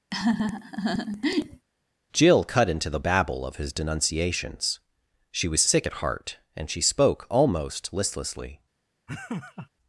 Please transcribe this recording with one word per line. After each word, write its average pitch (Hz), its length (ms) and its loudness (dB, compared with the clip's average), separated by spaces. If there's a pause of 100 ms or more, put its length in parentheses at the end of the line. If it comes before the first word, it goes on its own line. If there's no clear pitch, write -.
(2250)
Jill 151 300 6
cut 117 260 2
into 78 200 -2
the 76 100 -2
babble 73 480 2
of 67 120 -8
his 71 160 -6
denunciations. 80 1080 -2 (500)
She - 200 -4
was 78 120 2
sick - 260 4
at - 180 -6
heart, - 340 -6 (160)
and 78 160 -8
she 85 120 -4
spoke - 480 2
almost 95 600 2
listlessly. 69 680 -6 (1300)